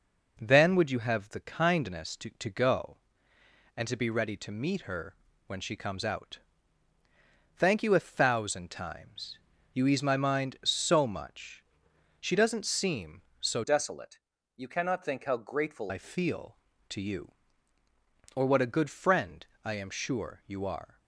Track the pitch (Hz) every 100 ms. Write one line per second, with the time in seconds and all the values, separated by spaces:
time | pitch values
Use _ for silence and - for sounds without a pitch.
0 | _ _ _ - 113 135 165 185 151 127
1 | 113 113 98 - - - 170 175 104 82
2 | - - 113 _ 110 95 127 98 - -
3 | _ _ _ _ _ _ _ - 117 120
4 | 120 113 107 101 - 104 147 196 - 90
5 | 80 _ _ _ _ 95 - 107 104 95
6 | 110 87 - - _ _ _ _ _ _
7 | _ _ _ _ _ _ 175 214 220 180
8 | - - 135 117 107 98 87 - 87 73
9 | - - - - _ _ _ 127 131 139
10 | 139 135 139 135 135 - - - - 160
11 | 131 87 69 - - - _ _ _ _
12 | _ _ - 180 220 226 - - 190 135
13 | 80 85 _ _ - 123 110 147 - 78
14 | 58 - _ _ _ - 127 175 175 180
15 | 156 131 139 123 104 127 156 - 101 95
16 | - - 175 107 - _ _ _ _ -
17 | 98 95 - _ _ _ _ _ _ _
18 | _ _ - 131 131 135 123 156 147 -
19 | 185 185 92 73 - _ 110 107 98 -
20 | - 123 82 - - 98 95 82 - _